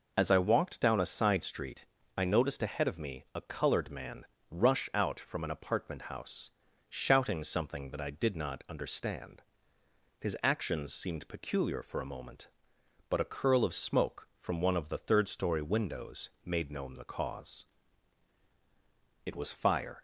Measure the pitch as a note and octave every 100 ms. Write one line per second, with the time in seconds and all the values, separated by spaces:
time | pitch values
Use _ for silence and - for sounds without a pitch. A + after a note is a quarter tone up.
0 | _ - F#2+ F#2+ F#2 A#2+ F#3 - A#2+ A2
1 | F2+ - G#2+ G2 - - C#2 - - _
2 | _ - F#2 G#2+ C3+ - A2 - D3 E2
3 | D2 B1+ - - - - D3+ G2+ D2+ C2+
4 | B2+ A#2 - _ _ E2+ A#2+ C3+ - G#2
5 | F2 - - F2+ D#2+ D#2 - A2 - C#2
6 | - C2 - - - _ _ _ _ -
7 | - C3+ B2+ E2+ D2+ F2 D#2+ D2 C#2 D2
8 | C#2+ D2+ A#2 F2+ D2 C2+ - D#2 D2 -
9 | G#2+ D#2 - - _ _ _ _ _ _
10 | _ _ G#2+ - B2 D3 - D#2+ C#2+ -
11 | F#2 D#2+ - - - G3 B2+ C2 - -
12 | - - - - - _ _ _ _ _
13 | _ F2+ - - C#3 B2+ G#2 - - C3
14 | F#2+ - - _ - E2+ F#2 F2+ D2+ D2+
15 | - G#2+ G#2 - F2+ D#2+ D2+ A2 G2 C2
16 | A1+ - - _ F2 E2+ D2 C#2+ C2+ B1+
17 | B1 - C#2 G#1+ - - - _ _ _
18 | _ _ _ _ _ _ _ _ _ _
19 | _ _ - D2 D2 - G2+ D#2 A1+ -